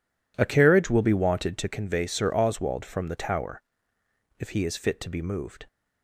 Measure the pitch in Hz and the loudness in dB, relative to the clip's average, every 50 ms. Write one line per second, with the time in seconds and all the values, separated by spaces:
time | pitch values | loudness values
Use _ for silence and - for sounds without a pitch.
0 | _ _ _ _ _ _ _ - 120 - - 143 143 151 175 190 180 - 120 113 | _ _ _ _ _ _ _ -2 -2 2 4 6 8 8 8 6 4 4 2 2
1 | 107 113 107 95 92 90 90 90 - 90 90 - - 98 - - 104 95 87 85 | 4 4 2 4 4 2 0 0 -2 -6 -4 -4 -6 -6 -6 -6 -4 -2 -2 -2
2 | 87 87 - - 107 95 - 113 113 113 107 - 95 69 64 62 - - - 98 | -2 -2 -4 -2 -2 0 2 2 2 0 0 -2 -4 -4 -4 -6 -8 -6 -6 -6
3 | 90 82 85 - - - 98 82 62 50 - - _ _ _ _ _ _ _ _ | -4 -4 -8 -8 -4 -4 -4 -4 -4 -6 -12 -16 _ _ _ _ _ _ _ _
4 | _ _ _ _ _ _ _ _ - - - 110 92 82 - - - 107 90 _ | _ _ _ _ _ _ _ _ -12 -6 -4 -2 -2 -2 -4 -2 -2 -2 -2 _
5 | - 87 85 85 82 92 101 87 69 - - - - _ _ _ _ _ _ _ | -10 -8 -8 -6 -6 -6 -6 -6 -8 -10 -14 -20 -20 _ _ _ _ _ _ _